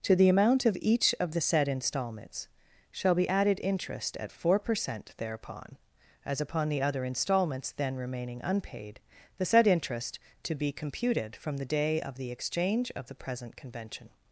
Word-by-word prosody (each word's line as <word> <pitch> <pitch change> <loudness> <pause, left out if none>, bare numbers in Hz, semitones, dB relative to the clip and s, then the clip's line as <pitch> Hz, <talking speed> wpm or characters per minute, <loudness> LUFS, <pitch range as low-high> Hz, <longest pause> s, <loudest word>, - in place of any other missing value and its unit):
To 190 - +6
the 190 0 +8
amount 220 +8 +5
of 215 -6 +4
each 225 +2 +5
of 180 -3 -1
the 170 - 0
said 150 -2 +3
installments 130 -4 -3 0.4
shall 185 -1 +2
be 180 +1 +1
added 195 +1 +3
interest 190 -1 -3
at - - -7
four 180 +4 +3
percent 205 - -3
thereupon, 110 0 -9 0.5
as 140 +1 -3
upon 155 +1 -1
the 145 -2 -1
other 140 -2 0
installments 140 +2 0
then 135 -2 -3
remaining 125 -1 -6
unpaid, 175 - -4 0.4
the 185 - -1
said 230 +4 +7
interest 135 - +1 0.2
to 160 - -2
be 145 -1 -2
computed 150 - -2
from 150 -3 -5
the 135 - -4
day 155 +3 +1
of 140 -6 -8
the 130 -2 -6
exchange 190 - -1
of 125 - -8
the 135 - -12
present 125 -3 -8
convention". 115 -4 -11
150 Hz, 170 wpm, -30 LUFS, 130-190 Hz, 0.5 s, the